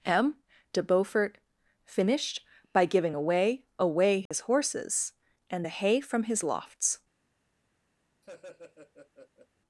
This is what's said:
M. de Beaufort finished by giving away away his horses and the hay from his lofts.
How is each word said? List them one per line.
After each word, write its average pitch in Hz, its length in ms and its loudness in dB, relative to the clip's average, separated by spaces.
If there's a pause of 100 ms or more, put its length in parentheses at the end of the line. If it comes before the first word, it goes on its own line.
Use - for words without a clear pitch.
M. 220 300 2 (360)
de - 100 0
Beaufort 196 560 0 (460)
finished - 580 -2 (300)
by 180 140 6
giving 165 300 2
away 175 500 0 (140)
away 185 420 2
his - 200 -8
horses - 720 -2 (380)
and 175 160 -4
the 160 60 -6
hay 208 300 0
from 233 240 -4
his 220 180 -4
lofts. - 580 -4 (2750)